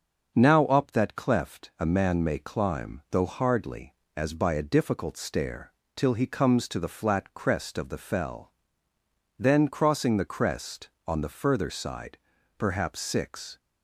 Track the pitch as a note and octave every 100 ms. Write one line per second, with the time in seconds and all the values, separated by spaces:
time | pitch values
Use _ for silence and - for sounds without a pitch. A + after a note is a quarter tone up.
0 | _ _ _ B2 C3 D#3 D3 C#3 - -
1 | G2+ - - G#2+ C2 - - _ E2 F#2
2 | F#2+ F2 E2 D2 - - G2+ D2 A1 B1
3 | _ F#2 F2+ - B2+ A#2+ D2 A#1 B1+ _
4 | _ - D#2+ E2 F#2 D2+ D2 D3 - B2+
5 | E2 - - F2+ C2 A#1+ - _ _ -
6 | C3+ A2+ B2+ - C3+ B2 - G2+ E2 -
7 | G#2+ G2 - - - G2+ - - C#2 D2
8 | - G2 C#2+ A#1 - _ _ _ _ _
9 | _ _ _ - B2+ D3 D3+ - D3+ D3
10 | B2+ G#2+ F2 - A2 A#1+ - - - _
11 | - D#2+ D2 - C#3 B2+ D2 - - B1
12 | A#1 - _ _ _ _ G#2+ F#2 E2 -
13 | - G#2+ C#2+ - - - _ _